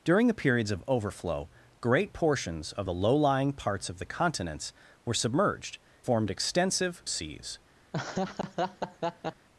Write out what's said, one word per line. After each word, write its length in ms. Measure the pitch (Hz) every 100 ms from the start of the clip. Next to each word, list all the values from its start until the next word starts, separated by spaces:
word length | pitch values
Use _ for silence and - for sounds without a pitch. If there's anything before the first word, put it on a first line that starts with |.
During 220 | - 185
the 80 | 240
periods 380 | 214 143 120 107
of 120 | 95 -
overflow, 600 | 127 101 - 90 73 71 - - _
great 320 | 117 135 202
portions 600 | - 160 139 95 80 78
of 160 | - 95
the 80 |
low 220 | 87 104 147
lying 360 | 143 135 139
parts 380 | 139 113 101 -
of 80 | 90
the 80 | 90
continents 680 | - 170 - 87 76 - _ - -
were 100 | -
submerged, 640 | 113 120 139 190 82 - - _ _
formed 280 | - 113 107
extensive 720 | - - 180 185 - 185 175
seas. 540 | - - 80 - - - _ _ _ 151 - 190 190 - 180 - 185 - 190 - 170 - 160 - _